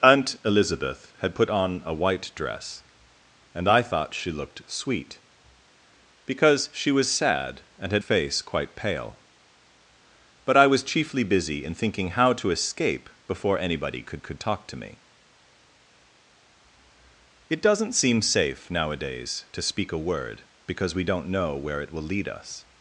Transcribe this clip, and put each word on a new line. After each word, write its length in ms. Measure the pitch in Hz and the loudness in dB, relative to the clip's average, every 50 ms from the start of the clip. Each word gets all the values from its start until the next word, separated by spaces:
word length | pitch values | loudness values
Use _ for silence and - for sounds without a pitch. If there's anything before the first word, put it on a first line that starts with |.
| - | 10
Aunt 340 | 131 139 143 127 - - - - | 10 8 8 4 -4 -8 -4 -2
Elizabeth 680 | 110 104 104 95 92 85 - 69 65 67 - - - - - | 2 4 4 4 2 0 -4 -4 -6 -6 -8 -16 -20 -10 -6
had 160 | - 92 85 | -6 -4 0
put 160 | - 113 - | 0 0 2
on 320 | 107 98 92 92 90 90 - | 2 0 0 0 -2 -6 -4
a 80 | 82 80 | -6 -2
white 380 | 78 87 95 95 90 - - - | 0 2 0 0 0 -4 -12 -8
dress, 480 | - 78 64 53 - - - - - - _ _ _ - _ _ _ _ _ _ _ _ _ _ | -6 -6 -6 -6 -8 -10 -14 -14 -16 -18 _ _ _ -20 _ _ _ _ _ _ _ _ _ _
and 160 | 85 90 98 | -2 4 4
I 140 | 107 123 117 | 4 4 4
thought 320 | - 92 80 76 - - | 2 -2 -2 -2 -4 -8
she 160 | - - 90 | -8 -6 -6
looked 320 | 80 73 69 - - - - | -6 -6 -8 -10 -12 -18 -14
sweet, 540 | - - - - 135 123 85 - - - - _ _ _ _ _ - _ _ _ _ _ _ _ _ _ _ _ _ _ _ _ | -12 -12 -8 -4 -4 -4 -4 -4 -10 -18 -20 _ _ _ _ _ -20 _ _ _ _ _ _ _ _ _ _ _ _ _ _ _
because 440 | - 135 131 160 156 147 135 - - - | -8 0 4 6 6 6 6 2 -6 -6
she 180 | - - 151 | -2 0 2
was 160 | 139 139 131 | 2 4 2
sad 540 | 131 - - 160 135 85 69 67 65 67 - - _ _ | 2 0 2 2 2 2 0 -2 -6 -10 -14 -20 _ _
and 140 | - 98 87 | -10 -4 -2
had 120 | 104 104 | -2 -2
face 440 | - - 113 92 73 69 - - | 0 2 2 2 2 0 -4 -6
quite 320 | - - - 80 71 - - | -6 -4 -4 -4 -4 -4 -8
pale; 440 | - - 104 87 67 58 53 55 - _ _ _ _ _ _ _ _ _ _ _ _ _ _ _ _ _ _ _ _ _ _ _ _ _ | -6 -4 -4 -4 -4 -6 -10 -14 -20 _ _ _ _ _ _ _ _ _ _ _ _ _ _ _ _ _ _ _ _ _ _ _ _ _
but 100 | - 131 | 4 8
I 100 | 139 139 | 8 8
was 160 | 139 135 123 | 8 6 4
chiefly 400 | - - - 165 147 - - 131 | 2 0 0 0 0 0 0 -2
busy 420 | 117 90 101 92 80 78 73 71 65 | 2 4 4 2 2 0 -4 -4 -4
in 120 | 76 87 | -6 -4
thinking 320 | - 117 107 - - 95 90 | -2 -2 -2 -2 -2 -4 -2
how 240 | 87 120 123 127 120 | 2 4 4 4 4
to 160 | - - 101 | 2 0 -2
escape 580 | 85 - - - - - 170 120 71 62 - - - _ _ - | 0 0 -2 -6 -4 -2 -2 -2 -2 -4 -8 -18 -20 _ _ -6
before 280 | 92 - - 101 98 - | -6 -2 0 0 0 0
anybody 420 | 90 90 82 76 73 71 64 64 | 0 -2 -2 -2 -4 -6 -6 -8
could 220 | 60 - - 76 | -10 -12 -14 -14
could 220 | - - 73 - | -10 -12 -12 -8
talk 260 | - 113 104 - - | -4 -6 -6 -6 -8
to 100 | - - | -14 -14
me. 220 | 64 - - - _ _ _ _ _ _ _ _ _ _ _ _ _ _ _ _ _ _ _ _ _ _ _ _ _ _ _ _ _ _ _ _ _ _ _ _ _ _ _ _ _ _ - _ _ _ _ _ _ _ _ | -12 -14 -14 -16 _ _ _ _ _ _ _ _ _ _ _ _ _ _ _ _ _ _ _ _ _ _ _ _ _ _ _ _ _ _ _ _ _ _ _ _ _ _ _ _ _ _ -20 _ _ _ _ _ _ _ _
It 140 | 160 160 | -6 2
doesn't 320 | - 208 208 202 220 196 127 | 2 2 2 2 0 -2 0
seem 260 | - - 127 117 113 | 2 2 4 4 4
safe 480 | 104 - - 104 82 69 65 - - - | 2 2 2 2 2 0 -2 -8 -10 -4
nowadays 760 | 87 85 78 76 76 71 73 69 65 62 62 58 - - - - | -2 -2 -2 -2 -4 -6 -6 -8 -8 -10 -10 -10 -10 -12 -12 -12
to 100 | - - | -10 -6
speak 300 | - - - - 98 - | -6 -6 -4 -4 -6 -4
a 60 | 87 80 | -4 -4
word, 440 | 80 87 87 73 64 58 55 - - _ _ _ _ | -2 -2 -2 -2 -4 -8 -12 -14 -18 _ _ _ _
because 300 | - 92 - 98 87 80 | -10 -4 -4 -4 -2 0
we 100 | 92 90 | -2 0
don't 240 | 87 95 90 - 90 | 0 -2 -2 -2 -4
know 260 | 95 98 90 80 71 | -2 -2 -2 -2 -2
where 280 | 71 71 73 73 71 | -4 -4 -4 -4 -6
it 100 | 73 - | -6 -8
will 80 | 78 80 | -8 -10
lead 280 | 78 78 95 101 92 - | -6 -4 -4 -4 -4 -6
us. 360 | - - - - - - - _ _ _ | -10 -12 -14 -16 -18 -18 -18 _ _ _